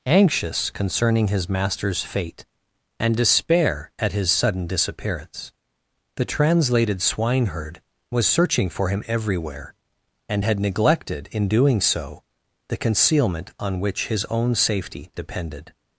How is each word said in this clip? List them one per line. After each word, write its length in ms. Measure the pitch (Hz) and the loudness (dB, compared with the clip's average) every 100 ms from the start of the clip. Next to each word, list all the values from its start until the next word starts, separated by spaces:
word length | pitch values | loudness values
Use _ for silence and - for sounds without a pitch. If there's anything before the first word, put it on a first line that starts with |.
Anxious 640 | 127 175 196 - 85 - - | 4 6 6 2 -4 -4 -6
concerning 560 | - 98 - 117 113 104 | -4 -2 2 2 4 2
his 200 | 98 87 | 0 0
master's 560 | 95 95 - 101 92 | -2 -2 -2 -2 -4
fate, 420 | - 104 85 - - _ _ _ _ _ | -4 -4 -6 -10 -20 _ _ _ _ _
and 160 | 113 | 0
despair 760 | 113 117 - - 175 139 73 - - | 2 2 0 2 2 2 -2 -10 -4
at 140 | 107 | -2
his 180 | 101 90 | 0 0
sudden 340 | - 120 92 87 | 2 0 0 -2
disappearance, 840 | 90 - - 107 80 78 - - _ _ _ _ _ _ - | -2 -4 -4 -6 -6 -8 -16 -16 _ _ _ _ _ _ -6
the 80 | |
translated 760 | 127 - 151 170 131 120 110 95 | -4 2 2 4 4 2 2 0
swineherd 800 | - - 117 131 113 78 76 76 _ _ _ | -2 0 0 2 0 -2 -8 -12 _ _ _
was 160 | 120 - | 0 2
searching 420 | - 175 - 92 | 2 2 2 0
for 200 | - 92 | 0 0
him 140 | 98 - | 0 -2
everywhere, 680 | 113 107 92 80 71 69 _ _ _ _ _ - | -2 0 -2 -2 -8 -14 _ _ _ _ _ -4
and 160 | 104 | 0
had 180 | 98 101 | 0 0
neglected, 680 | 101 95 113 165 - 73 73 | 0 2 2 2 -2 -8 -4
in 160 | 110 101 | -2 2
doing 320 | 110 139 113 | 4 4 4
so, 420 | - 82 71 76 _ _ _ _ _ | 0 -2 -6 -12 _ _ _ _ _
the 80 | 117 | -2
concealment 760 | 117 107 - 156 113 82 - - | 0 2 2 4 2 -2 -8 -8
on 200 | 101 92 | -4 -2
which 280 | 101 - - | -2 -4 -4
his 160 | 107 - | -4 -2
own 300 | 113 120 117 | 0 0 0
safety 540 | - 101 - 71 76 - | 0 -2 -4 -12 -10 -10
depended. 580 | 82 95 85 73 78 _ _ | -8 -6 -6 -8 -14 _ _